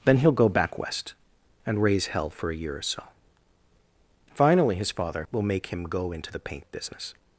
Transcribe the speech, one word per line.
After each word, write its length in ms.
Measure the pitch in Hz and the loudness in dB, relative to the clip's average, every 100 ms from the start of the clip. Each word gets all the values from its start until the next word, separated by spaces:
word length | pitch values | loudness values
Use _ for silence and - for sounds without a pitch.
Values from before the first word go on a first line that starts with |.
Then 120 | - 131 | 6 6
he'll 140 | 156 | 6
go 180 | 127 110 | 6 4
back 300 | 92 85 - | 4 0 -4
West 360 | - - - - _ _ _ _ - | -6 -8 -10 -20 _ _ _ _ -4
and 160 | 104 | 2
raise 260 | 104 98 - | 2 2 0
hell 220 | 95 76 | -4 -6
for 200 | - 85 | -6 -6
a 60 | 80 | -4
year 200 | 80 71 | -6 -6
or 60 | |
so; 220 | - - - _ _ _ _ _ _ _ _ _ _ _ _ | -8 -8 -12 _ _ _ _ _ _ _ _ _ _ _ _
finally 420 | - 147 180 139 92 | 2 6 6 4 0
his 160 | 101 | -4
father 360 | - 85 82 80 | -4 -4 -4 -4
will 120 | 117 | -2
make 260 | 101 95 - | 0 -2 -4
him 160 | 90 | -8
go 280 | 85 90 90 | -4 -4 -4
into 200 | 82 - | -6 -10
the 80 | - | -12
paint 240 | - 71 - | -10 -12 -12
business. 420 | - - - - - _ | -12 -12 -12 -16 -16 _